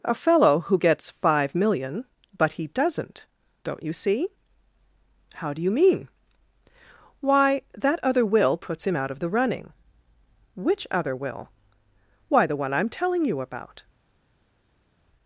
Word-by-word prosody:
A 235 - +1
fellow 300 - +5
who 190 +2 +2
gets 165 -3 +2
five 150 -5 +2
million' 195 - -1 0.3
'But 155 -2 +2
he 160 0 -7
doesn't, 280 - -3 0.4
don't - - -7
you 155 0 -4
see?' 220 - 0 1.1
'How 150 -4 -6
do 160 - -9
you 180 - +1
mean?' 355 - +3 1.1
'Why, 275 0 +4
that 285 +5 0
other 255 -2 +2
will 215 -4 +3
puts 165 -1 -8
him 190 -3 0
out 135 -2 -3
of 135 - -10
the 170 - -3
running.' 230 +1 -1 0.8
'Which 380 - -1
other 160 -8 -2
will?' 130 -1 -9 0.8
'Why, - - +5
the 150 - -3
one 140 -1 -4
I'm 185 +10 +1
telling 360 +4 -1
you 150 - -2
about.' 130 - -12
190 Hz, 140 wpm, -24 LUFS, -, 1.1 s, fellow